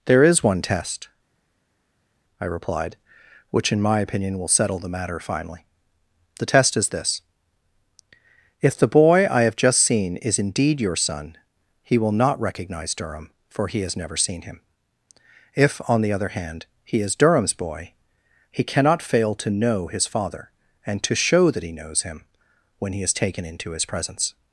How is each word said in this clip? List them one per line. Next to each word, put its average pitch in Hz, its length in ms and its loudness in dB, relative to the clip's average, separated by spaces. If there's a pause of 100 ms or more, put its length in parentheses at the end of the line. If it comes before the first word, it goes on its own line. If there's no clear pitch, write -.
"There 127 180 6
is 165 200 4
one 95 180 2
test," - 480 -6 (1300)
I - 60 -4
replied, 85 500 -4 (540)
"which, 113 220 2
in 104 100 2
my 107 180 4
opinion, 95 380 -2
will 90 100 -6
settle 98 320 2
the 95 80 -8
matter 90 320 -6
finally. 82 460 -8 (720)
The 117 80 -4
test - 300 4
is 107 120 0
this. - 340 -6 (1400)
If 143 160 2
the 127 100 4
boy 165 400 6
I 123 140 2
have 113 140 2
just - 260 4
seen 95 360 0
is 101 200 -4
indeed 135 420 0
your 92 160 -2
son, 76 400 -6 (460)
he 120 160 2
will 107 160 2
not 127 260 2
recognize 92 540 -6
Durham, 78 360 -10 (200)
for 101 180 -4
he 104 140 -2
has 90 140 -6
never 80 200 -8
seen 85 260 -4
him. - 200 -16 (920)
If, 143 360 2
on 113 120 4
the 104 100 0
other 98 180 -2
hand, 82 360 -10 (180)
he 117 160 -2
is 101 160 -4
Durham's 143 380 4
boy, 82 400 -10 (560)
he - 140 -2
cannot 151 380 2
fail 110 340 0
to - 140 -6
know 101 380 0
his 98 180 -4
father, 87 440 -6 (360)
and 101 180 -4
to - 100 -2
show 170 360 4
that 87 140 -6
he 85 80 -8
knows 80 300 -8
him 80 220 -12 (540)
when 98 160 -4
he 98 80 -4
is 90 100 -2
taken 95 320 -4
into 82 280 -10
his 80 140 -6
presence. - 480 -8 (200)